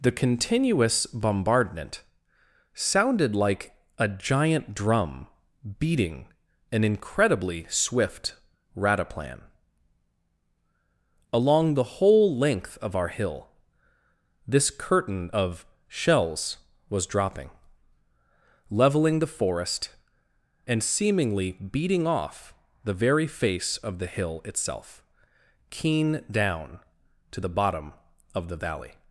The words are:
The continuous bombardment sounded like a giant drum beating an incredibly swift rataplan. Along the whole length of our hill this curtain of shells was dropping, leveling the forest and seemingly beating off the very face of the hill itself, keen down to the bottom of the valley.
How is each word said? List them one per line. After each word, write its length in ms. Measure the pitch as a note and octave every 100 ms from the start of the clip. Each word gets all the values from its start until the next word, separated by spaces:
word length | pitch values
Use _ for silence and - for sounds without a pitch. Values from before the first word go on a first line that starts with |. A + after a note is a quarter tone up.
The 100 | B2+
continuous 920 | - C3 A#2+ - A#3 C4+ F3+ A2+ -
bombardment 960 | - A#2 A2 G2+ F#2+ B2 G2+ E2 D2 - _ _ _ _ _ _ _
sounded 640 | - - F#3+ A#3+ A#3+ C3
like 420 | G#2 G2+ G2+ - _ _ -
a 80 | A2
giant 680 | G2 - C#3 D#3 D#3 -
drum 540 | G#2 G#2 A2+ E2 C2 D2+ _ _ _ A2+ G2+
beating 560 | D#3+ D#3+ F2+ C#2 - _ _ _ _
an 120 | A2+
incredibly 840 | G#2+ G#2 - - G#3+ A#2+ F2+ E2+ D#2+
swift 640 | - - B2 G2 - - - _ _ _
rataplan. 680 | - G2+ G2+ E2+ - C#2+ G#1+ - _ _ _ _ _ _ _ _ _ _ _ _ _ _ _ _ _ _
Along 440 | A#2+ C3 D#3 D#3+
the 240 | C#3+ A#2+ -
whole 360 | G3 G#3+ G3+
length 440 | B2+ C#3+ G2+ - -
of 160 | A2
our 140 | F#2 E2+
hill 400 | - F#2+ C#2 - _ _ _ _ _ _ _ _ _ -
this 240 | C3+ -
curtain 600 | - - F#3 - F#2+ F2
of 340 | G#2+ F#2 E2+ - _ _
shells 680 | - - D3+ E2 D#2 - - _ _ _
was 160 | G2+
dropping, 460 | F2+ G#2 G2 - C#2 - - _ _ _ _ _ _ _ _ _ _
leveling 480 | G2+ C3+ D3 D#3+ D#3
the 160 | D#3
forest 600 | - F#2+ E2+ F2 - - _ _ _ _ _ _ _
and 160 | - A#2
seemingly 720 | - - G#3 G3 B2+ G2+ F#2
beating 540 | F#2 G2 C#3 F3+ F#3 E3
off 480 | D3 D2 - - _ _ _
the 100 | G#2+
very 320 | F#2 A#2 D3+ D#3+
face 520 | - A#2 F2+ - -
of 200 | A2+ F2+
the 80 | F2+
hill 360 | - F2 D#2+
itself, 580 | - - - A#1 - - _ _ _ _ _ _ _
keen 540 | - D#3+ D#3 D#3 D#3 -
down 480 | G#2 G2+ E2 C#2 - _ _ _ _ _
to 80 | -
the 160 | F#2
bottom 380 | F2+ G2+ E2 D2+ - _ _ _
of 140 | G2 F2
the 80 | E2+
valley. 400 | E2+ D2+ A#1+ - _